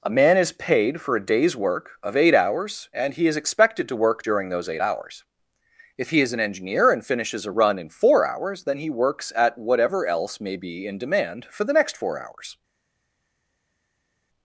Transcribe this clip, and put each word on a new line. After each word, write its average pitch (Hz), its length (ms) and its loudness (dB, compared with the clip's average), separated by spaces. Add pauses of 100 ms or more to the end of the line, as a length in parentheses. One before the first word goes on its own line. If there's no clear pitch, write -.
A - 60 -6
man 139 260 4
is 180 160 2
paid 139 480 0
for 131 160 -2
a 101 80 -2
day's 127 320 0
work 98 360 -4 (100)
of 101 140 -6
eight 156 180 6
hours 123 580 0
and 131 220 -4
he 165 140 0
is 156 100 0
expected - 500 2
to 131 80 -4
work 110 280 2
during 101 260 -2
those 87 220 -4
eight 80 120 -4
hours. 87 440 -6 (720)
If 127 140 -6
he 156 100 4
is 120 120 0
an 117 60 -4
engineer 104 520 0
and 120 120 -2
finishes 113 440 -4
a 101 40 -6
run 104 300 4
in 80 100 -12
four 226 380 4
hours 175 380 -8
then 139 140 -4
he 160 100 -8
works 131 480 -2
at 117 200 2
whatever 123 480 0
else 85 360 -2
may 95 160 -6
be 87 280 -8
in 101 120 -8
demand 123 520 -4
for - 140 -8
the 247 100 -2
next 302 220 2
four - 260 -6
hours. - 360 -18 (1900)